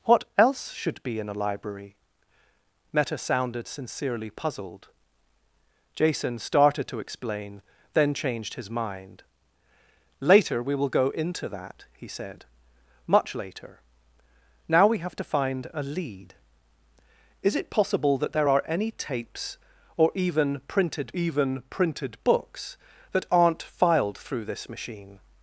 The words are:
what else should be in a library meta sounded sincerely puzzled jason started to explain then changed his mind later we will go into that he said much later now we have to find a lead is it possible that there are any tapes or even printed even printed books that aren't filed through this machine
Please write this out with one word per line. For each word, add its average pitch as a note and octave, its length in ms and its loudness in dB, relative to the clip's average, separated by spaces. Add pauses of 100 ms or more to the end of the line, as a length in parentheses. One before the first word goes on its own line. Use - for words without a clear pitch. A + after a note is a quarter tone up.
what A#3 200 6 (120)
else B3+ 340 4
should - 320 -6
be A2+ 160 -4
in G#2 100 -4
a G2+ 80 -6
library G2+ 580 -6 (960)
meta D3 280 0
sounded B2 480 -2
sincerely A#2+ 640 -6
puzzled G2 560 -8 (1040)
jason C#3+ 460 0
started C#3+ 480 4
to A#2+ 120 -8
explain G#2 640 -8 (320)
then D3 220 4
changed A#2 400 -6
his G2+ 140 -10
mind G2+ 540 -6 (960)
later C#3+ 440 6
we C3+ 100 -2
will C#3 160 0
go C3 220 2
into E3 380 -4
that F#2+ 440 -12
he - 140 -14
said - 380 -12 (600)
much - 300 2
later G2+ 460 -10 (840)
now E3+ 200 6
we A3 120 2
have E3+ 180 -8
to - 60 -6
find C3 480 -2
a D3+ 120 -4
lead C#3 500 -8 (1120)
is G#3 120 2
it - 140 -2
possible D3 480 2
that C#3 160 -4
there D3+ 160 2
are C#3 180 4
any G3 260 -2
tapes - 680 -8 (400)
or E3 180 6
even D3+ 460 0
printed E3 520 -2
even C#3 480 0
printed D#3 600 -4
books - 540 0 (340)
that F#3 180 0
aren't E3+ 340 4
filed C#3 540 2
through A#2 280 -6
this G2+ 240 -8
machine G2+ 500 -12 (220)